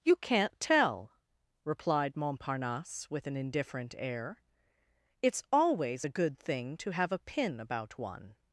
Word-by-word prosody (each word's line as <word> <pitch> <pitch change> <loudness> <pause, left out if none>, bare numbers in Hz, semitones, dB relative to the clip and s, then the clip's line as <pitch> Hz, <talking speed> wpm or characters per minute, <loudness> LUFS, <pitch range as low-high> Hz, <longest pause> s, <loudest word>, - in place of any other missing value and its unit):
"You 350 +2 +8
can't 235 - +2
tell," 310 -1 +5 0.5
replied 150 -2 0
Montparnasse 135 -1 -4
with 150 -2 -5
an 140 -1 -4
indifferent 135 -2 -4
air. 120 - -6 0.8
"It's 255 -1 +3
always 275 - +4
a 150 - -1
good 150 -2 0
thing 130 +4 -4
to 205 - -4
have 180 +1 +1
a 190 - 0
pin 215 - -2
about 110 -1 -6
one." 100 +2 -9
145 Hz, 140 wpm, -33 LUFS, 130-190 Hz, 0.8 s, You